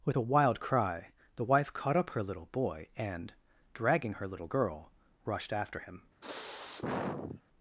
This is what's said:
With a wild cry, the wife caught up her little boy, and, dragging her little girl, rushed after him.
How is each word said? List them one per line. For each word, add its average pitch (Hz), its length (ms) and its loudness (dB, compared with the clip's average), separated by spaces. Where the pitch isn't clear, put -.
With 143 140 2
a 131 60 4
wild 127 400 6
cry, 95 480 0
the 123 80 -4
wife 139 300 4
caught 143 240 2
up 175 140 2
her 110 120 0
little 85 300 -6
boy, 90 420 -2
and, 90 380 -4
dragging 120 400 2
her 98 140 -6
little 85 200 -8
girl, 85 460 -2
rushed 101 260 -4
after 104 280 -4
him. - 280 -12